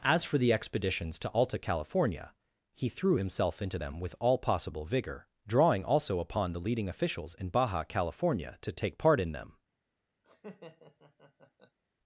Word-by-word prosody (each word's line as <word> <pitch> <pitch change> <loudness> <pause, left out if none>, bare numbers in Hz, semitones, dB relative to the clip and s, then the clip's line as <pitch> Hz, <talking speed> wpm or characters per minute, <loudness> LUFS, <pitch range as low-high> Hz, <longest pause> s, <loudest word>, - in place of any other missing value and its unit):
As 165 +1 +6
for 145 - +1
the 125 -2 +5
expeditions 95 -7 -1
to - - -4
Alta - - +1
California, 75 -2 -2 0.4
he 125 - -3
threw 185 - +2
himself 90 0 0
into 95 -2 -3
them 75 -2 -7
with 90 -1 -7
all 125 +2 +5
possible 75 -9 -2
vigor, 130 +10 -3 0.2
drawing 95 - +5
also 125 - +2
upon 90 0 -2
the 85 - -7
leading 110 0 -2
officials 85 - -3
in 95 +1 -8
Baja 95 -7 +1
California - - -2
to - - -5
take - - -4
part 160 -3 +5
in 85 -4 -2
them. - - -13
95 Hz, 150 wpm, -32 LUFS, 85-125 Hz, 0.4 s, As